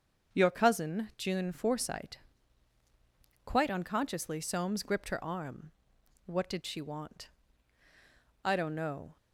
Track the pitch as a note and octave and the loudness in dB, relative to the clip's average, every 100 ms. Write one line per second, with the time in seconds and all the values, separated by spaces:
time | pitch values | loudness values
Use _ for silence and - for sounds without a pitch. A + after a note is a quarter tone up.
0 | _ _ _ F#3 F3+ F3+ A3+ F#3 D#3+ F#3 | _ _ _ 6 6 8 6 6 -2 -4
1 | A3 - F#3+ F#3 F3+ F3+ A3 A#3+ - - | -6 -4 -2 0 -2 0 2 2 0 -4
2 | - - - _ _ _ _ _ _ _ | -8 -16 -20 _ _ _ _ _ _ _
3 | _ _ _ _ - A#3+ C#4+ F#3 E3+ G#3+ | _ _ _ _ 0 2 2 0 0 0
4 | C#4 E3+ - D#3 - F3+ F3+ G#3 - G3+ | 0 -4 -4 -6 -2 -2 0 -2 0 -2
5 | - - D#3 F3+ C#3+ - D#3 _ _ _ | 0 -4 -4 -6 -6 -10 -16 _ _ _
6 | _ _ - F3 F#3 F#3 - E3 D3 D3+ | _ _ -4 -2 -2 -6 -6 -8 -8 -8
7 | D3+ - - _ _ _ _ _ - - | -10 -14 -20 _ _ _ _ _ -20 -20
8 | - _ _ _ F#3+ F#3+ D#3+ D#3 D#3+ C#3 | -20 _ _ _ 0 0 0 -2 -4 -6
9 | D#3 - _ | -12 -20 _